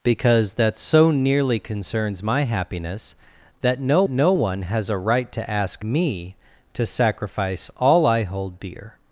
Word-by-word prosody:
"Because 115 -4 +2
that 110 -1 +1
so 160 +6 +5
nearly 135 -4 +1
concerns 105 -2 -5
my 120 +7 +1
happiness 95 -4 -5 0.5
that 125 +1 +1
no 140 +8 +3
no 140 +8 +3
one 95 - -1
has 105 +3 -3
a 105 - -1
right 115 +6 0
to 115 -1 -6
ask 105 0 -2
me 110 - -3 0.4
to - - -2
sacrifice 95 -2 -1
all 160 +6 +5
I 115 -1 +3
hold 95 -1 -7
dear." 100 +3 -13
110 Hz, 150 wpm, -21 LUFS, 95-130 Hz, 0.5 s, so